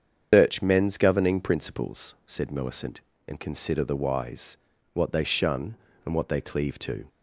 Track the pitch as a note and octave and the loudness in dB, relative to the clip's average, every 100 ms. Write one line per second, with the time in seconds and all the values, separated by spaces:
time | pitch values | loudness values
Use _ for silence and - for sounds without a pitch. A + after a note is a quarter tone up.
0 | _ _ _ G#2 - - F#2+ F#2+ G2+ - | _ _ _ 6 6 2 4 4 4 4
1 | F#2+ F#2+ F#2 F#2 - D#2+ - - A1 - | 4 4 2 0 0 -2 -2 -6 -6 -6
2 | - - - - D2+ C#2 C2 - C2 - | -10 -12 -10 -6 -4 -4 -4 -6 -8 -12
3 | _ _ - D2+ - D2 - D2+ C#2 C#2 | _ _ -14 -10 -8 -4 -2 -2 -2 -2
4 | C#2 C2 A#1+ A#1 - - _ _ _ E2+ | -2 -2 -4 -8 -10 -10 _ _ _ -4
5 | E2 D#2+ D2+ - E2+ C2+ D#2+ A2+ _ _ | 0 0 0 0 0 0 -6 -12 _ _
6 | - E2 D#2 D2 - D2 D2 - - G#1+ | -4 -4 -2 -4 -2 -4 -4 -4 -8 -8
7 | - _ | -10 _